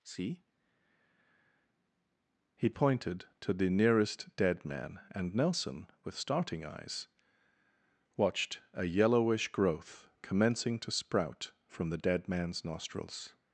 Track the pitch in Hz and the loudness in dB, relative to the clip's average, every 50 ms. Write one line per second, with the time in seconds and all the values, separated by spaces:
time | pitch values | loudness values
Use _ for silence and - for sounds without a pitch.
0 | _ - - - 90 113 175 _ _ _ _ _ _ _ _ _ _ _ _ _ | _ -12 -6 -4 -4 -4 -4 _ _ _ _ _ _ _ _ _ _ _ _ _
1 | _ _ _ _ _ _ _ _ _ _ _ _ _ _ _ _ _ _ _ _ | _ _ _ _ _ _ _ _ _ _ _ _ _ _ _ _ _ _ _ _
2 | _ _ _ _ _ _ _ _ _ _ _ _ - 113 - - 143 139 131 120 | _ _ _ _ _ _ _ _ _ _ _ _ 0 0 2 4 4 4 4 2
3 | - - 87 90 - _ _ _ - - 95 90 95 90 92 98 110 117 117 110 | -2 -4 -6 -6 -8 _ _ _ -4 -4 0 2 2 4 4 4 6 6 6 6
4 | 107 104 - - - - _ - 101 90 87 - - 71 71 67 62 - - - | 4 2 -2 -10 -14 -16 _ 2 2 2 2 0 -4 -8 -6 -6 -8 -10 -12 -16
5 | - - - 101 90 90 92 113 139 180 170 - - - 65 78 95 - _ _ | -20 -10 -6 -4 -4 -2 0 0 0 0 0 -2 -4 -6 -8 -10 -12 -16 _ _
6 | _ 95 - - - - 135 165 175 - - 82 78 76 73 - - - - - | _ -12 -10 -8 -4 -2 -2 -2 -2 -2 -6 -8 -8 -10 -10 -12 -10 -10 -10 -10
7 | - _ _ _ _ _ _ _ _ _ _ _ _ _ _ _ _ _ _ _ | -10 _ _ _ _ _ _ _ _ _ _ _ _ _ _ _ _ _ _ _
8 | _ _ _ - 107 90 - - - - - - _ _ - - 95 87 85 98 | _ _ _ 2 2 2 2 -2 -6 -6 -8 -14 _ _ -6 -4 -4 0 4 4
9 | 107 113 120 120 113 113 113 107 - - - - 98 90 80 78 - - - - | 4 6 6 4 4 4 2 0 -2 -4 2 4 4 4 4 0 -6 -16 -20 -20
10 | - _ _ _ - - 95 95 110 117 120 - - 120 117 113 - - - - | -20 _ _ _ -6 -2 2 4 4 4 2 0 -2 -2 -2 -2 -4 -6 -6 -6
11 | - _ - 101 85 67 58 _ - - _ _ _ _ - - 92 80 82 82 | -4 _ 0 0 0 0 -6 _ -12 -14 _ _ _ _ -6 -4 -2 -2 -2 0
12 | - 92 90 87 90 - 90 90 87 85 87 - - 85 80 - - - - - | 2 2 2 2 0 -2 -2 -2 -2 -4 -6 -6 -8 -8 -8 -8 -8 -8 -8 -8
13 | - - - - - - _ _ _ _ | -10 -8 -12 -14 -14 -16 _ _ _ _